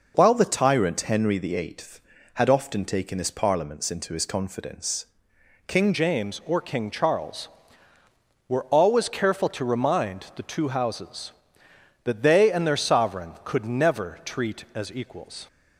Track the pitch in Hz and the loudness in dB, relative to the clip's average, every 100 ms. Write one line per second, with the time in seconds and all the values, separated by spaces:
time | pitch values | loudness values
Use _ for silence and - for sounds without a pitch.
0 | _ - 190 240 220 - 135 135 90 80 | _ 6 6 6 2 4 4 4 2 -2
1 | - 110 107 98 85 90 80 - - - | -2 0 2 0 -2 -4 -6 -10 -20 -20
2 | _ _ _ - 123 135 - 104 92 98 | _ _ _ 0 4 4 2 -6 -2 -4
3 | 92 92 85 - 104 92 76 76 - 85 | -4 -4 -6 0 0 0 -4 -8 -6 -6
4 | - 82 - 98 95 - - - - - | -6 -6 -4 -4 -4 -8 -12 -10 -8 -8
5 | - _ _ _ _ _ - 180 202 156 | -10 _ _ _ _ _ -2 2 2 2
6 | 165 143 101 - - 170 - 135 107 - | 0 0 -4 -8 -4 -4 -2 -6 -6 -2
7 | 160 113 76 - - - _ _ _ _ | 0 0 -6 -12 -16 -20 _ _ _ _
8 | _ _ _ _ _ 127 - 147 190 233 | _ _ _ _ _ -4 2 4 6 4
9 | - - 196 190 180 - 123 120 135 175 | 0 0 0 2 -2 -2 -2 0 2 0
10 | 107 95 - - - - 147 131 120 101 | -2 -8 -14 -14 -8 -4 -2 -2 -4 -4
11 | 85 - - _ _ _ _ _ _ _ | -12 -14 -16 _ _ _ _ _ _ _
12 | - 110 147 170 214 175 165 147 - 127 | -6 2 6 6 6 4 0 0 2 2
13 | 110 92 85 - - 135 110 123 165 131 | 2 -4 -12 -14 -4 -4 -2 2 2 2
14 | 87 - - - 117 - - 113 101 127 | -8 -10 -10 -4 -4 -6 -10 -10 -8 -10
15 | 117 90 - - - _ _ | -12 -14 -16 -18 -18 _ _